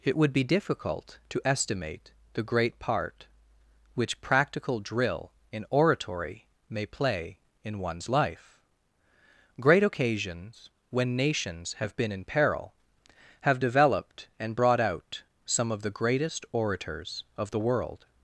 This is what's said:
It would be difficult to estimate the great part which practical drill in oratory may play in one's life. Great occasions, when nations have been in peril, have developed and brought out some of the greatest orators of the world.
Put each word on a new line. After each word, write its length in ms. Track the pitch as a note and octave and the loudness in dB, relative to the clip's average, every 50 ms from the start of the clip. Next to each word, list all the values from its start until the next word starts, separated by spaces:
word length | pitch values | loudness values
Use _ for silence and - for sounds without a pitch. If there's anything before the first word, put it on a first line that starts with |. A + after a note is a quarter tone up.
| - | 0
It 140 | C#3 B2+ | 0 2
would 160 | D#3 D#3 C#3+ C3 | 4 2 4 4
be 100 | C#3 C3 | 0 2
difficult 760 | B2+ D#3+ G3+ - - D3 - - F2 D#2+ E2+ - - - - _ _ | 2 0 0 0 -2 -6 -4 -2 -4 -4 -4 -6 -16 -20 -20 _ _
to 120 | - - - | -6 -2 0
estimate 640 | C3 C#3 - - - A2+ F#2 D#2+ D#2 E2+ - _ - _ _ _ _ _ | 0 0 0 0 -2 -2 -4 -4 -8 -10 -12 _ -20 _ _ _ _ _
the 80 | A#2 | -6
great 380 | G#2+ A2+ A#2+ A#2 A#2 A#2+ - _ | -4 0 2 2 2 2 -2 _
part 480 | - - A2+ F#2+ E2 - _ _ - _ _ _ _ _ _ _ _ _ _ _ _ _ _ | -4 -2 -2 -2 -2 -4 _ _ -20 _ _ _ _ _ _ _ _ _ _ _ _ _ _
which 260 | B2+ A#2 - - _ | -2 -2 -2 -4 _
practical 600 | - - C3+ C3 C#3+ - - D3 - - B2+ A2 | 0 2 4 4 4 2 -4 -6 -4 -2 -4 -4
drill 520 | G2+ - A2 A#2+ B2+ G#2+ E2+ - E2 - _ _ _ _ | -4 -4 0 0 0 0 0 -4 -8 -12 _ _ _ _
in 120 | - A2 G#2+ _ | -10 -10 -6 _
oratory 760 | B2+ C#3 D#3+ E3 C3+ - - - F2+ F2 E2+ D2+ G2 A2 _ _ _ _ _ _ | 2 4 4 4 4 2 -2 -8 -6 -6 -6 -8 -8 -12 _ _ _ _ _ _
may 160 | A2+ G#2 G#2 | -6 -6 -6
play 500 | - - - C#3+ C3 G#2+ F2 E2 F2 F#2+ _ _ _ _ _ _ | -6 -4 -2 -2 0 0 -2 -6 -8 -12 _ _ _ _ _ _
in 140 | A2 G#2+ | -10 -8
one's 320 | G2+ F#2 E2+ E2 F2 - - | -6 -6 -6 -6 -8 -6 -2
life. 480 | A#2+ D3 C#3+ F2 E2+ - - - _ _ _ _ _ _ _ _ _ _ _ _ _ _ _ _ _ _ _ _ _ - | 0 0 0 0 -4 -10 -20 -20 _ _ _ _ _ _ _ _ _ _ _ _ _ _ _ _ _ _ _ _ _ 2
Great 240 | A#2+ C#3 E3 G3 G3+ | 6 6 6 8 6
occasions, 880 | G3+ - - C3 A#2 A2+ G#2 G2+ F#2+ E2+ E2+ F2+ A2 - - - - _ _ _ _ | 2 0 0 0 0 0 -2 -4 -6 -8 -12 -14 -18 -20 -20 -20 -20 _ _ _ _
when 260 | A#2 B2 B2+ B2+ B2 | -2 0 0 0 0
nations 580 | B2+ C3+ D3+ D3+ - - G2 E2 E2+ F2 - - | 0 0 0 0 -2 -4 -6 -8 -8 -10 -12 -6
have 220 | - - - - | -6 -6 -6 -2
been 160 | - A#2 G#2+ | -4 -2 -2
in 120 | G2+ F#2+ F#2+ | -4 -6 -8
peril, 500 | - - C#3+ D3+ A#2 D#2+ - - - _ _ _ _ _ _ _ - _ _ - - - _ | -4 0 2 2 2 2 -2 -6 -12 _ _ _ _ _ _ _ -20 _ _ -20 -20 -20 _
have 200 | - C#3+ C3+ B2+ | 0 0 2 2
developed 680 | C3 B2 A#2 C#3 D3+ C#3 G#2+ F2 - _ _ - - _ _ _ | 0 2 6 6 6 6 6 2 -2 _ _ -20 -20 _ _ _
and 180 | A2 A2+ A2+ | -6 -4 0
brought 240 | A#2 B2 B2 A#2+ A#2 | 2 4 4 4 4
out 420 | A2+ G#2 F2 D2+ _ _ - - - _ _ _ _ | 2 0 0 -4 _ _ -16 -16 -16 _ _ _ _
some 260 | - - - A#2+ A2+ | -2 -2 0 0 0
of 120 | A2 G#2 | -2 -2
the 80 | G#2+ G#2 | -4 -6
greatest 560 | G2+ - A#2 A#2 B2+ C3 D3+ E3 - - - _ | -4 0 0 2 2 2 0 -4 -6 -10 -12 _
orators 720 | - A#2 A2 G#2 F#2+ - - - D#2 D2+ D#2 - - - - _ _ | -2 0 0 0 -2 -4 -6 -8 -8 -8 -10 -10 -12 -12 -14 _ _
of 140 | - G#2+ G2+ | -8 -6 -4
the 100 | - A2 | -2 -2
world. 460 | G#2+ A#2+ B2+ A2+ E2+ D#2 D#2 - - _ _ _ | 0 0 0 0 -2 -6 -10 -16 -20 _ _ _